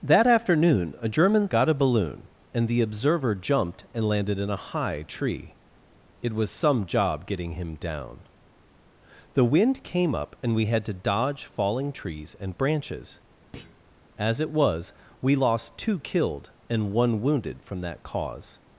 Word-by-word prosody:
That 155 Hz, +9 st, +7 dB
afternoon 170 Hz, -, +4 dB
a 115 Hz, -, -3 dB
German 195 Hz, -, +4 dB
got 175 Hz, -, +3 dB
a 160 Hz, -, +5 dB
balloon 120 Hz, -, +1 dB, 0.2 s
and 115 Hz, -1 st, +1 dB
the 120 Hz, +1 st, +1 dB
observer 115 Hz, -, +1 dB
jumped 95 Hz, -2 st, -1 dB
and 110 Hz, -2 st, 0 dB
landed 105 Hz, -1 st, 0 dB
in 100 Hz, +1 st, -2 dB
a 100 Hz, -, -6 dB
high 75 Hz, -, -2 dB
tree. -, -, -5 dB, 0.7 s
It 120 Hz, -2 st, -2 dB
was 110 Hz, -1 st, -1 dB
some 135 Hz, -, +2 dB
job -, -, 0 dB
getting 90 Hz, -4 st, -5 dB
him 85 Hz, -2 st, -7 dB
down. 75 Hz, -, -8 dB, 1.1 s
The 130 Hz, -, +6 dB
wind 200 Hz, -, +4 dB
came 180 Hz, -4 st, +1 dB
up -, -, -5 dB
and 120 Hz, -3 st, +1 dB
we 110 Hz, 0 st, +2 dB
had 110 Hz, 0 st, 0 dB
to 105 Hz, -, -4 dB
dodge 115 Hz, +9 st, -1 dB
falling 120 Hz, +8 st, -2 dB
trees 75 Hz, -, -9 dB
and 95 Hz, -3 st, -8 dB
branches. 145 Hz, +4 st, -2 dB, 1.0 s
As 115 Hz, +4 st, 0 dB
it 155 Hz, 0 st, -1 dB
was, 140 Hz, -, +1 dB, 0.3 s
we 135 Hz, +2 st, +4 dB
lost 115 Hz, -4 st, +1 dB
two 210 Hz, -6 st, -1 dB
killed 140 Hz, -, -2 dB, 0.2 s
and 105 Hz, -3 st, -1 dB
one 120 Hz, -2 st, +3 dB
wounded 135 Hz, 0 st, -1 dB
from 95 Hz, -2 st, -8 dB
that 85 Hz, -2 st, -7 dB
cause. -, -, -7 dB
115 Hz, 160 wpm, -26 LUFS, 100-145 Hz, 1.1 s, That